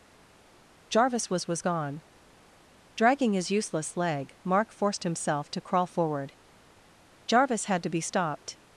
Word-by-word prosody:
Jarvis 235 +1 +3
was 180 -3 -2
was 170 -2 -2
gone. 160 -4 -3 0.9
Dragging 240 -1 +5
his 185 -1 -1
useless 180 -7 -1
leg, 155 -6 -2
Mark 195 +4 +2
forced 205 -1 -1
himself 160 -3 -2
to 185 - -5
crawl 180 0 +1
forward. 150 -5 -2 0.9
Jarvis 235 -2 +4
had 185 -4 0
to - - -3
be 170 -2 -2
stopped. 170 -5 -3
180 Hz, 130 wpm, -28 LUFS, 160-210 Hz, 0.9 s, Dragging